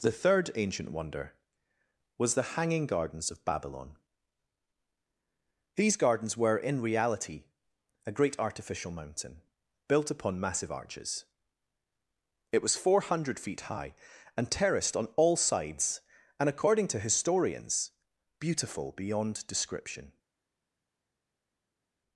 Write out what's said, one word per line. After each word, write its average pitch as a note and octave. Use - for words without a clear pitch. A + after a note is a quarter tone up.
The A2+
third F3+
ancient G2+
wonder D2+
was A#2+
the -
Hanging D#3+
Gardens D#2+
of -
Babylon. C#2+
These G#3
gardens A2+
were A2+
in C#3
reality A2
a G#2+
great C#3
artificial G2
mountain D#2
built D3
upon G2
massive F#2
arches. -
It A2+
was -
four F#3+
hundred D#3
feet -
high D2
and A#2
terraced F3+
on A2
all E3+
sides D#2+
and D3
according G#3
to A2
historians G#2
beautiful D3+
beyond G#2+
description. -